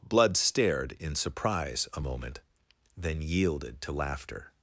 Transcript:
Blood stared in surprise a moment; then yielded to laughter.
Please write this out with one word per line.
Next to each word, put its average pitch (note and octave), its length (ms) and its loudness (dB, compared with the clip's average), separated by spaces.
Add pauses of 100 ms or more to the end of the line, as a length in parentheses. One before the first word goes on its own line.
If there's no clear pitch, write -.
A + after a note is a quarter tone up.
Blood A2 280 6
stared D2+ 640 2
in D#2 160 -4
surprise E2 760 -2
a D#2 80 -6
moment; B1+ 400 -6 (580)
then D#2+ 240 -2
yielded D#2 600 0
to - 80 -6
laughter. C#2+ 720 -6